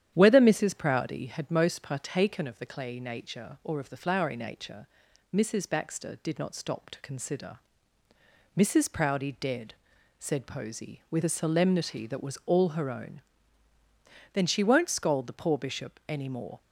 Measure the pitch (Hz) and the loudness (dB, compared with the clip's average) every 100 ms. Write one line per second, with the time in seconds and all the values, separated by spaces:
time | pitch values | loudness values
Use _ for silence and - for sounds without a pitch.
0 | _ - 202 269 233 - 202 - 156 131 | _ 8 10 12 10 6 0 0 0 0
1 | - - 127 - 143 165 170 - - 139 | -2 -8 -8 -10 -2 2 2 0 -8 -8
2 | - 185 202 - 139 110 123 - 127 123 | -4 0 0 -2 -8 -8 -12 -10 -8 -8
3 | 123 117 - 120 113 139 - 151 131 127 | -8 -10 -10 -14 -14 -12 -6 -6 -8 -8
4 | 175 190 156 123 113 - - 104 127 _ | -2 0 -2 -4 -8 -10 -14 -16 -18 _
5 | _ _ _ 185 220 208 - 151 - - | _ _ _ 0 0 -2 -2 -4 -4 -12
6 | - - - 151 - - - 131 - - | -12 -10 -8 -6 -8 -8 -8 -8 -10 -18
7 | - 131 - 139 - - _ _ _ _ | -12 -12 -8 -8 -8 -16 _ _ _ _
8 | _ _ _ _ _ - 202 320 294 - | _ _ _ _ _ 2 4 4 2 0
9 | 147 139 139 135 139 120 110 - _ _ | 0 0 -4 -4 -4 -4 -8 -18 _ _
10 | _ _ - 143 - 139 110 - - - | _ _ -4 -4 -4 -10 -8 -10 -14 -16
11 | _ 165 165 - 160 160 185 180 - 131 | _ -2 0 0 2 4 4 4 0 -8
12 | 110 135 143 - - 180 185 156 139 117 | -8 -8 -8 -8 2 4 4 0 -4 -6
13 | - - _ _ _ _ _ _ _ _ | -12 -16 _ _ _ _ _ _ _ _
14 | _ - - 196 175 - 202 277 349 - | _ -20 -6 -2 0 2 4 4 4 -2
15 | 170 139 117 - 175 143 135 - 131 _ | 0 0 -2 -6 -2 -2 -2 -8 -12 _
16 | - 147 135 123 104 - _ | -8 -6 -6 -8 -10 -14 _